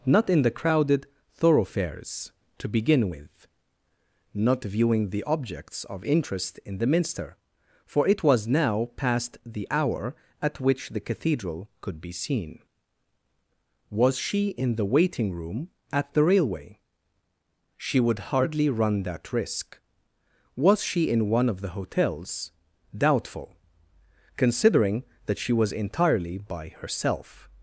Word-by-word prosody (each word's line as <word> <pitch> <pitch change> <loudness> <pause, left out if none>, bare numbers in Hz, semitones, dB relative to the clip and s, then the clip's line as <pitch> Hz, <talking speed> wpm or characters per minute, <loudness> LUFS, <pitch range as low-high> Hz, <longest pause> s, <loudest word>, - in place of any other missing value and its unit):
Not 185 - +5
in 165 -5 +6
the 120 -3 +3
crowded 150 -3 +2 0.3
thoroughfares, 100 - +1 0.3
to - - -6
begin 115 +1 +3
with. 75 -4 -13 0.9
Not 125 +5 +1
viewing 110 0 +1
the 100 +2 -4
objects 145 - -4
of 95 -1 -11
interest 135 - 0
in 100 -1 -8
the 115 - 0
Minster, 165 +4 0 0.5
for 145 +5 +1
it 200 -3 +3
was 125 -7 +4
now 120 -5 +2
past 120 -2 -1
the 110 -4 -8
hour 140 -3 -1 0.3
at 150 -1 -2
which 130 0 +1
the 110 - -5
cathedral 105 - -3
could 85 -6 -8
be 90 +1 -10
seen. 90 - -4 1.3
Was 125 +5 +3
she 205 +8 0
in 125 - -2
the 105 -3 0
waiting 130 - +2
room 85 - -7 0.2
at 140 -1 -1
the 150 - +5
railway? 145 - +2 1.0
She 130 - +1
would 115 -5 0
hardly 150 +3 +2
run 110 -4 +1
that 90 -3 -8
risk. - - -3 0.8
Was 195 - +5
she 170 -3 +1
in 110 -3 +2
one 120 +2 +3
of 95 -4 -5
the 100 -1 -6
hotels? 95 +1 -3 0.4
Doubtful, - - 0 0.8
considering 120 - +4 0.2
that 105 - -1
she 120 - -2
was 110 -3 +2
entirely 105 - 0
by 85 -5 -9
herself. - - -4
120 Hz, 135 wpm, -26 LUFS, 100-145 Hz, 1.3 s, in